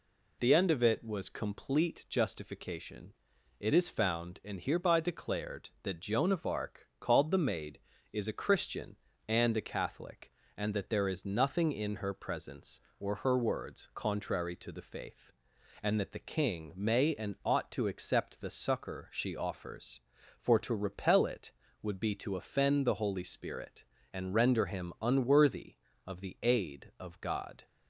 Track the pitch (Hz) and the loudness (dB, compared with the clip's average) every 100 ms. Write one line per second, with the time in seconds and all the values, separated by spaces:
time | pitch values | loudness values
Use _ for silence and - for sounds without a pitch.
0 | _ _ _ _ 123 151 185 139 117 110 | _ _ _ _ 4 6 6 4 4 4
1 | 113 104 - - 104 101 - 139 170 - | -2 -4 -4 -4 -4 -4 0 2 2 -2
2 | - 127 110 - - 104 - 85 - 60 | -4 0 0 -2 -10 -10 -6 -6 -8 -12
3 | 98 - _ _ _ _ 107 151 175 - | -16 -20 _ _ _ _ 2 4 2 0
4 | 98 85 87 82 101 98 131 170 175 165 | 0 0 -6 -10 -8 -6 -2 0 2 2
5 | 165 165 - 90 76 69 - _ 101 85 | 0 -6 -2 -2 -2 -10 -14 _ -8 -6
6 | 101 107 165 90 95 78 67 - - _ | -2 0 2 0 0 -2 -4 -10 -20 _
7 | - 120 156 185 139 87 76 - _ _ | 4 4 6 2 2 0 -6 -12 _ _
8 | _ 107 101 - - 196 - - - - | _ -4 -4 -4 2 2 2 -6 -8 -14
9 | _ _ - 113 120 110 - 101 87 - | _ _ -2 2 4 2 -2 -2 -2 -4
10 | 85 - - _ _ - 104 101 - 107 | -12 -12 -20 _ _ -6 -2 -2 0 0
11 | 98 90 101 101 135 - 165 110 104 104 | 2 -2 -2 0 2 2 0 0 -4 -2
12 | 98 98 - 95 - 71 - - _ _ | -4 -4 -6 -6 -8 -12 -14 -16 _ _
13 | 101 104 135 127 113 78 67 - - - | -6 -2 2 2 2 0 -4 -12 -14 -4
14 | 110 104 - 95 87 90 - 87 - 78 | 0 0 0 -2 -2 -6 -8 -10 -10 -10
15 | 60 - - _ _ _ _ - 107 107 | -10 -14 -20 _ _ _ _ -6 0 0
16 | 98 - - - 139 85 80 90 107 117 | 0 -6 -6 0 0 -2 -8 -2 2 4
17 | 151 147 104 98 110 135 - - 107 - | 2 0 -4 -4 0 0 0 -2 -2 -2
18 | - 120 - - 95 - - 131 - 73 | 2 2 2 -10 -6 -2 0 -2 -2 -8
19 | - - 98 71 87 - - 55 - - | -8 -6 -6 -2 -4 -4 -12 -10 -10 -10
20 | _ _ - _ - 113 - 107 101 - | _ _ -20 _ 4 4 4 -2 -2 0
21 | 160 190 101 - - _ _ _ 107 98 | 4 4 4 -4 -12 _ _ _ -4 0
22 | 110 101 - 92 - - 139 143 127 101 | -2 -2 -4 -4 -2 0 2 4 2 2
23 | 104 95 - - 82 65 - - _ _ | 0 0 -6 -8 -8 -8 -10 -14 _ _
24 | _ 95 92 104 123 117 92 95 87 - | _ -6 0 4 4 4 2 -2 -6 -4
25 | 117 135 120 143 147 101 - _ _ _ | 0 2 6 6 6 4 -12 _ _ _
26 | - 90 92 - 120 123 85 69 - _ | -10 -8 -8 -2 2 2 0 -10 -16 _
27 | 87 - 90 80 50 - - _ | -12 -8 -4 -4 -4 -14 -20 _